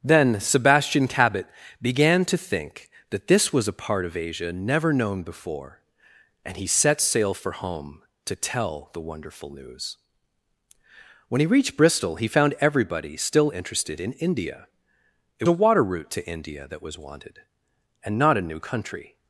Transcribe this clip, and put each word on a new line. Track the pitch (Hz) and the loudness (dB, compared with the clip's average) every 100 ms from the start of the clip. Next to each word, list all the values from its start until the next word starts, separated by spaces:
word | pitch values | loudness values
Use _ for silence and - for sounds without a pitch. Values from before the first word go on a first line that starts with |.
Then | 135 156 131 107 | 6 6 6 2
Sebastian | - 139 127 147 - 151 131 | 2 4 6 4 4 0 2
Cabot | - 120 98 - - - - | 4 4 2 -8 -18 -20 -4
began | 120 127 151 180 | -2 4 4 4
to | 180 180 | 2 -2
think | - 92 73 - - - _ | -2 -4 -4 -14 -20 -20 _
that | 104 - | -8 4
this | 196 - | 4 4
was | 143 104 | 0 0
a | |
part | - - 101 | -6 -4 -2
of | 87 85 | -2 -4
Asia | 82 82 85 | -6 -6 -6
never | 90 101 151 160 | -4 -2 0 2
known | 139 107 95 | 2 0 -2
before, | 85 82 90 76 67 - _ _ _ - _ _ | -6 -12 -10 -10 -10 -20 _ _ _ -20 _ _
and | - 90 | -14 -8
he | 95 | -2
set | - 147 151 | 2 2 2
sail | - 120 104 | 0 2 0
for | 101 92 | -2 -6
home | - 92 82 73 73 _ _ | -6 -6 -6 -10 -16 _ _
to | - | -10
tell | - - 127 101 76 - | -8 -4 -2 -4 -6 -10
the | 85 | -10
wonderful | 80 78 78 - 73 | -10 -10 -14 -14 -14
news. | 71 64 - - - _ _ _ _ _ _ _ _ _ - - _ _ | -14 -16 -14 -14 -14 _ _ _ _ _ _ _ _ _ -20 -20 _ _
When | 123 | 0
he | 160 | 4
reached | 269 - - | 4 2 4
Bristol | 160 - 90 80 | 4 4 -4 -2
he | 113 | 0
found | 151 147 - | 4 2 2
everybody | 147 143 101 82 78 76 | 2 2 0 -4 -8 -8
still | - 151 151 | 0 2 2
interested | 92 87 - - 78 | -2 -8 -8 -6 -6
in | 95 | -8
India. | - 170 151 80 - - _ _ _ _ _ _ _ | -4 -4 -2 -4 -10 -20 _ _ _ _ _ _ _
It | 139 | 0
a | 170 | 4
water | 214 214 | 4 4
route | 101 87 76 | 2 -2 -6
to | - - | -8 -8
India | 85 78 73 69 | -10 -10 -12 -12
that | 76 | -12
was | 82 76 | -12 -14
wanted, | 73 73 - - _ _ _ _ _ _ | -14 -16 -18 -20 _ _ _ _ _ _
and | 110 107 | -6 0
not | 151 120 | 2 2
a | |
new | 85 80 | -2 -8
country. | - 117 - - - _ | -8 -8 -8 -12 -14 _